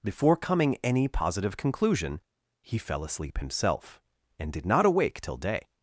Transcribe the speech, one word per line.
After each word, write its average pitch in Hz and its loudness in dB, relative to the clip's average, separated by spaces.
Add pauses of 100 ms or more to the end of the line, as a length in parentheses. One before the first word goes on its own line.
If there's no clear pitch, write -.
Before 147 4
coming 160 2
any 127 2
positive 92 -2
conclusion 127 0 (400)
he - -6
fell 73 -4
asleep 76 -6
himself, - -4 (380)
and 76 -6
did 78 -8
not 131 4
awake 170 2
till - -8
day. 98 -6 (140)